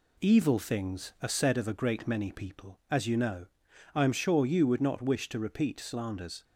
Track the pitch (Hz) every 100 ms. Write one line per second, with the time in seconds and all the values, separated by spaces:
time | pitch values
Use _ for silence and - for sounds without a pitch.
0 | _ _ 190 226 156 113 - 107 92 95
1 | - _ 120 - 143 123 107 104 123 110
2 | - 113 98 - 92 - 98 - _ 143
3 | 107 117 120 90 87 _ _ - - 151
4 | 139 120 - 165 127 180 135 123 139 -
5 | 123 127 - 120 110 - 147 - - 120
6 | 117 101 87 - _